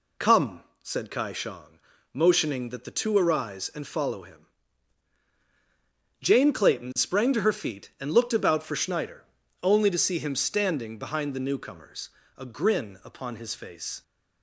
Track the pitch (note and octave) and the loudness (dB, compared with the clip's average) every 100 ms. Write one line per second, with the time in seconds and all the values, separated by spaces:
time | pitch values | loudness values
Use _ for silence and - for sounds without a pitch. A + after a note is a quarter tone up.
0 | _ _ G#3+ A3 B2 F2+ _ _ - B2 | _ _ 4 4 4 -6 _ _ -6 -4
1 | A2 B2+ G#2+ F#2+ A2+ F2+ D#2 D#2+ _ _ | -4 -4 -4 -6 -8 -10 -18 _ _ _
2 | _ C3 E3+ E3+ D#3 C3 B2 A#2+ - - | _ 2 4 4 0 -4 -6 -8 -8 -4
3 | A3 G3+ E3+ D3+ A2+ G2 - D3+ C#3+ E3 | -2 0 2 0 -2 -8 -8 -8 -6 -4
4 | C#3 G#2+ F2+ D#2+ _ _ _ _ _ _ | -4 -4 -10 -20 _ _ _ _ _ _
5 | _ _ _ _ _ _ _ _ _ _ | _ _ _ _ _ _ _ _ _ _
6 | _ _ D3+ A3+ D4 C#4 G3 B2+ B2 - | _ _ 4 6 6 6 4 4 -2 -2
7 | - F#3+ B3 A#3+ G3 G3+ C3+ G2 - _ | 0 2 2 4 2 0 -6 -6 -14 _
8 | C#3 G3 A#3+ A3+ E3+ D#3 - D3+ - F3 | 4 4 4 2 4 2 0 -4 -2 -2
9 | G#2+ E2+ _ _ _ _ F#3 G#3+ G#3 E3+ | -4 -8 _ _ _ _ 2 4 4 2
10 | - F3 C#3+ C3+ - G#3 G3+ D#3 A2+ A2 | 0 0 -2 -2 -2 0 0 -2 -4 -8
11 | A2 D3+ D3 C3 C3 C#3 - F2 D#2 - | -4 -2 -2 -2 -2 -4 -6 -14 -16 -14
12 | - _ _ - C3 A2 F#3+ F#3+ G#2+ F#2+ | -14 _ _ -14 -14 -2 0 0 -4 -14
13 | A2 - B2 A#2 A2+ - G2+ F2 - - | -18 -10 -8 -8 -10 -10 -12 -10 -10 -10
14 | _ _ _ _ | _ _ _ _